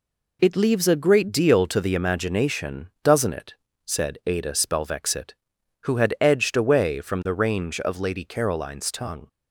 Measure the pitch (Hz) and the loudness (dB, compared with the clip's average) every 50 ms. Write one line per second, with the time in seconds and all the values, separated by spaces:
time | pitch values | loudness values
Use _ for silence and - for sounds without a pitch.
0 | _ _ _ _ _ _ _ _ 180 185 - 190 208 226 226 190 170 180 170 147 | _ _ _ _ _ _ _ _ 2 2 4 2 2 2 2 2 2 2 2 2
1 | 139 175 202 214 185 143 101 139 175 165 123 95 92 87 - 107 90 95 92 87 | 4 4 4 4 4 0 -2 2 4 6 6 6 4 2 0 -2 0 0 0 0
2 | 90 90 90 82 90 90 87 101 131 147 - - - 71 69 67 76 - _ _ | 0 0 0 -2 -2 -2 0 0 0 -2 -2 -6 -8 -10 -10 -12 -14 -18 _ _
3 | _ 147 156 147 127 98 71 - - - - _ _ _ _ _ _ - - - | _ 4 4 4 4 -2 -4 -6 -14 -18 -20 _ _ _ _ _ _ -8 -4 -4
4 | 80 71 71 - _ - 90 85 - 73 71 - - _ 82 78 78 - 78 69 | -4 -4 -6 -6 _ -4 -4 -2 -4 -4 -4 -4 -2 _ -2 -4 -2 -4 -8 -6
5 | - - - 67 67 - - _ _ _ _ _ _ _ _ _ - - 131 120 | -4 -6 -6 -6 -8 -14 -20 _ _ _ _ _ _ _ _ _ -4 -4 0 2
6 | 117 107 - _ - 147 147 127 - - - 127 110 120 147 139 101 80 71 67 | 2 0 2 _ 4 2 4 2 0 -2 0 0 2 4 2 2 2 0 -2 -6
7 | - - 98 92 87 95 92 87 110 113 107 98 87 82 78 - - - 92 90 | -6 -6 -6 -4 -2 -4 -2 0 0 0 0 -2 -4 -6 -6 -4 -4 -4 -4 -4
8 | 95 92 92 90 85 _ - 117 117 104 87 80 73 69 71 71 - - - - | -6 -4 -4 -6 -10 _ -6 -4 -2 -2 -2 -4 -6 -8 -10 -10 -10 -10 -8 -8
9 | 123 110 85 69 62 _ _ _ _ _ | -10 -10 -10 -12 -16 _ _ _ _ _